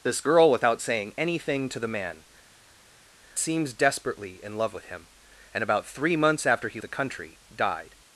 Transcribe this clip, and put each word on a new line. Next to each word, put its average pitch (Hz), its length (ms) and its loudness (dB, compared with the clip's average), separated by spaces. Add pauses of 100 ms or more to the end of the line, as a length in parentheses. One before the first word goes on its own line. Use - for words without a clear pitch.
This 120 180 -2
girl 160 280 8
without 117 320 4
saying 107 360 -2
anything 151 520 -2
to 127 100 -8
the 117 80 -4
man, 90 380 -6 (1120)
seems 160 340 -2
desperately 104 720 -2
in 104 140 -10
love 107 160 0
with 87 140 -14
him, 85 200 -14 (480)
and 113 80 -4
about 104 240 0
three 160 300 -2
months 151 300 2
after 117 220 2
he 107 140 -10
the 104 60 -12
country, 90 520 -8 (140)
died. 85 420 -4 (200)